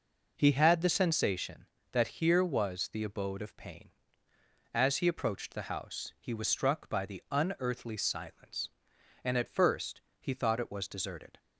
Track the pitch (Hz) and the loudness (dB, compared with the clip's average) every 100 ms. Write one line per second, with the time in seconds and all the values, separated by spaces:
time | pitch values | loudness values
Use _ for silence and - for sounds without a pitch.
0 | _ _ _ - 143 131 160 175 175 - | _ _ _ 2 4 6 4 6 2 2
1 | 175 - 110 92 - 87 - _ _ 123 | 2 2 0 0 -6 -10 -20 _ _ 0
2 | 117 - 165 175 185 131 101 92 - 110 | 0 2 4 4 4 2 0 -2 -6 -4
3 | 107 101 98 98 107 - 101 - - _ | -4 -2 -4 -4 -8 -10 -14 -14 -18 _
4 | _ _ _ _ _ _ _ 117 135 - | _ _ _ _ _ _ _ 2 2 2
5 | 175 - 117 98 - - 98 85 - - | 0 2 -2 -2 -8 -8 -6 -6 -6 -10
6 | - _ - 110 107 - 131 160 - 101 | -12 _ -8 -4 -2 0 0 0 -4 -4
7 | 98 95 _ 139 175 - 123 120 117 107 | -4 -10 _ -2 0 -2 -2 -2 -6 -4
8 | - - 80 _ - - - _ _ _ | -4 -4 -10 _ -12 -8 -8 _ _ _
9 | _ _ 127 127 117 - 175 73 - - | _ _ -2 0 0 2 2 2 -6 -12
10 | _ _ - 127 117 113 117 101 95 95 | _ _ -6 -2 0 0 -2 -6 -6 -6
11 | 98 82 - - _ | -6 -8 -12 -20 _